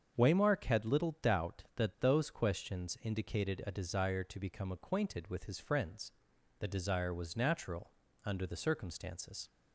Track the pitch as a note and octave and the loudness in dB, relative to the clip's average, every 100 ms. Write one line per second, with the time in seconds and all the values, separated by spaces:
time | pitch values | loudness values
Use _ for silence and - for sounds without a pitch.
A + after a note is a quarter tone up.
0 | _ - B2 F#3 G#3 G3+ - A2+ A2 C#3+ | _ 4 6 8 4 2 2 2 4 4
1 | E3 D3+ A#2+ F#2+ E2 - - - G#2+ - | 4 2 2 2 0 -6 -14 -2 -2 2
2 | B2+ D3+ D3+ - A2 F#2+ - F#2 F2+ - | 4 4 2 0 0 0 -4 -6 -4 -6
3 | A2+ G#2+ - G#2+ G2 F#2+ - G2 F2+ G2 | -4 -4 -2 -2 0 -2 -4 -4 -2 0
4 | F#2+ F#2+ F#2 F#2+ F#2+ - F#2+ F#2 - G3 | 0 0 -4 -6 -6 -4 -6 -6 -4 -2
5 | G#3 - F2+ F#2 - F#2+ - D3 E2 - | -2 -4 -4 -6 -6 -10 -2 -2 -2 -8
6 | - _ _ _ _ _ G2 F#2+ F2+ F#2 | -14 _ _ _ _ _ -4 -2 0 0
7 | F2+ F2 E2+ A2+ C3 E3 - E2+ - _ | 0 -2 -4 -2 0 -2 -4 -8 -10 _
8 | _ _ G#2+ F#2+ F#2 - - D#3 F#2 - | _ _ -6 -4 -4 -2 -2 -2 -6 -8
9 | F2 F2 - - - _ _ | -10 -10 -12 -12 -14 _ _